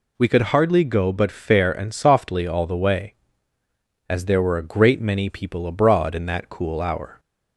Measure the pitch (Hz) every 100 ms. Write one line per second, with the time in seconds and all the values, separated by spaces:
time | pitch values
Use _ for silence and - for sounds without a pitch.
0 | _ _ 120 - 117 143 165 175 147 110
1 | 92 95 104 - - 104 92 - 101 -
2 | 147 135 - 90 87 85 85 87 98 92
3 | 101 _ _ _ _ _ _ _ _ _
4 | _ 90 90 95 92 85 80 - 113 131
5 | 110 98 98 - 95 85 85 90 110 98
6 | 80 85 87 87 - - 82 80 87 80
7 | - - _ _ _